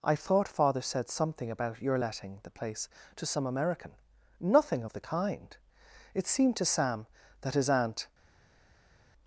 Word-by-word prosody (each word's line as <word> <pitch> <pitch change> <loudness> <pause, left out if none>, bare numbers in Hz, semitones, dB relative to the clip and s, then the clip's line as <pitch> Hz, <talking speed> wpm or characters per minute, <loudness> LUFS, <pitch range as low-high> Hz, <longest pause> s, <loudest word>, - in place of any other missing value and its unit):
"I 150 - +4
thought 190 +6 +3
father 140 -4 +3
said 125 -1 -2
something 155 -7 -2
about 115 0 -4
your 130 -1 +1
letting 105 -5 -5
the - - -14
place 110 -1 -6 0.3
to - - -6
some 145 -3 0
American." 145 +7 -2 0.4
"Nothing 200 - +4
of 110 - -9
the - - -9
kind!" 180 +5 -4 0.6
It 190 -4 -2
seemed 260 -3 +4
to 185 - +1
Sam 115 -8 +2 0.4
that 135 0 -3
his 140 0 +3
aunt 120 -5 +2
135 Hz, 155 wpm, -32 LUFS, 120-170 Hz, 0.6 s, I